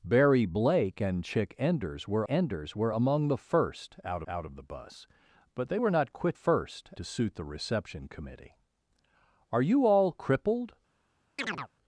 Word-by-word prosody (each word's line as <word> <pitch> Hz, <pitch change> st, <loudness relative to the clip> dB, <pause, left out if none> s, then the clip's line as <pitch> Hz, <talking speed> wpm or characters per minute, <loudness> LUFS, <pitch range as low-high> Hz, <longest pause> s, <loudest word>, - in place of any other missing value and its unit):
Barry 130 Hz, -2 st, +6 dB
Blake 100 Hz, 0 st, +1 dB
and 95 Hz, -4 st, -2 dB
Chick 105 Hz, -1 st, -2 dB
Enders 130 Hz, -, -2 dB
were 105 Hz, +2 st, 0 dB
Enders 100 Hz, -, -2 dB
were 110 Hz, +1 st, 0 dB
among 140 Hz, +6 st, +2 dB
the 135 Hz, -3 st, +1 dB
first -, -, -1 dB
out 90 Hz, -2 st, -5 dB
out 85 Hz, -1 st, -6 dB
of 70 Hz, -3 st, -14 dB
the 70 Hz, -, -16 dB
bus, -, -, -15 dB, 0.5 s
but 125 Hz, 0 st, -5 dB
they 200 Hz, -, -1 dB
were 225 Hz, -1 st, +2 dB
not 155 Hz, -4 st, +1 dB
quick 175 Hz, -3 st, -3 dB
first -, -, -1 dB
to -, -, -11 dB
suit 110 Hz, -6 st, -3 dB
the -, -, -9 dB
reception 75 Hz, -2 st, -6 dB
committee. 70 Hz, -6 st, -16 dB, 1.0 s
"Are 115 Hz, -, +2 dB
you 245 Hz, -, +4 dB
all 195 Hz, -5 st, +6 dB
crippled?" 215 Hz, -, -1 dB
120 Hz, 155 wpm, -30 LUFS, -, 1.0 s, Barry